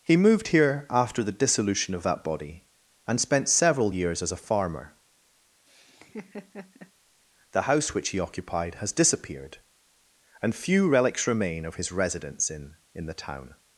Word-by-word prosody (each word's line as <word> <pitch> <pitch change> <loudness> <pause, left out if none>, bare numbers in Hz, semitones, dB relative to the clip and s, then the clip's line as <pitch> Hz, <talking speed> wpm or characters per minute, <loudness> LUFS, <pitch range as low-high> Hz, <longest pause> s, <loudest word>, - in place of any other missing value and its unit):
He 165 - +5
moved 215 +3 +5
here 145 -4 +3
after 125 0 0
the 105 - -4
dissolution 100 -4 +1
of 90 -1 -7
that - - -2
body 80 +3 -8 0.4
and 115 +2 0
spent 140 -2 +1
several 145 - +4
years 90 -1 -3
as 90 0 -2
a 90 - -9
farmer. 95 -7 -4 2.6
The - - +1
house - - +1
which - - -2
he - - -4
occupied 85 0 -6
has 105 -1 -4
disappeared 75 - +1 0.8
and 110 +2 -1
few 190 +1 +2
relics 125 -4 +3
remain 95 -9 -2
of 80 - -10
his - - -5
residence - - -2
in 75 0 -14 0.2
in 85 - -11
the 80 - -10
town. 65 -3 -12
105 Hz, 150 wpm, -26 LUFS, 85-135 Hz, 2.6 s, He